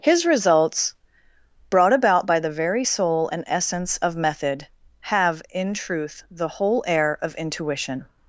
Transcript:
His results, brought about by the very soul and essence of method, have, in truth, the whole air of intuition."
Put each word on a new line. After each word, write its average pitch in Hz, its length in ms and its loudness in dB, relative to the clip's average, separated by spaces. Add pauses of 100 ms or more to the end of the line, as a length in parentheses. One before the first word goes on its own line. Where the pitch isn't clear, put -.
His 339 220 4
results, 180 680 2 (720)
brought 185 240 6
about 220 320 4
by 165 140 2
the 160 100 -2
very 170 360 -2
soul 165 500 0
and - 120 -6
essence 180 520 -4
of 170 180 -2
method, 151 500 -2 (360)
have, 175 480 0
in 190 240 -4
truth, 160 580 -6
the 165 160 -4
whole 202 400 -2
air 156 340 0
of 160 140 -6
intuition." 147 720 -6 (220)